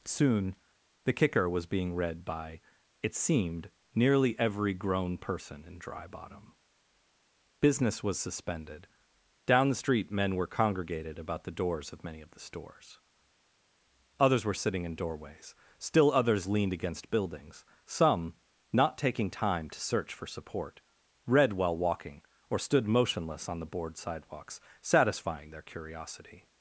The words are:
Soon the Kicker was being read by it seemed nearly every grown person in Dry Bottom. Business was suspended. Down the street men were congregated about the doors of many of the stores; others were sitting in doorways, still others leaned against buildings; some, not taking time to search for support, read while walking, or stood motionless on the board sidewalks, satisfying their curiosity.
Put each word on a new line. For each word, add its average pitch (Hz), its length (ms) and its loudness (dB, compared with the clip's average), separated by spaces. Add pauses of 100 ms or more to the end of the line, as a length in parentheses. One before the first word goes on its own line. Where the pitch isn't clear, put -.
Soon 104 500 2 (480)
the 127 100 2
Kicker 120 360 4
was 87 160 0
being 90 300 -2
read 85 300 -2
by 80 360 -8 (400)
it - 140 -4
seemed 85 560 0 (240)
nearly 131 440 4
every 104 340 2
grown 92 440 0
person 78 480 -8
in 85 140 -16
Dry 85 260 -10
Bottom. 85 480 -16 (1040)
Business 131 440 2
was 98 160 0
suspended. 80 680 -8 (580)
Down 131 240 6
the 131 60 2
street 117 360 2
men 101 240 2
were 90 120 0
congregated 82 680 0
about 80 260 -6
the 92 80 -8
doors 85 400 -4
of - 120 -16
many 80 180 -10
of 76 100 -20
the - 80 -20
stores; - 600 -16 (1200)
others 131 260 4
were 104 160 0
sitting 92 240 -2
in 82 120 -6
doorways, 78 580 -8 (240)
still 147 320 4
others 113 380 2
leaned 101 260 2
against 85 380 -6
buildings; 80 520 -4 (220)
some, 98 480 2 (380)
not 131 260 4
taking 120 320 0
time 85 400 -2
to - 100 -16
search - 320 -2
for - 140 -12
support, - 540 -10 (440)
read 127 280 4
while 90 240 0
walking, 85 460 -2 (280)
or 104 80 -2
stood 123 300 2
motionless 90 600 0
on 87 120 -6
the 80 120 -8
board 82 240 -6
sidewalks, - 640 -10 (220)
satisfying 95 680 0
their 78 100 -12
curiosity. - 840 -14 (140)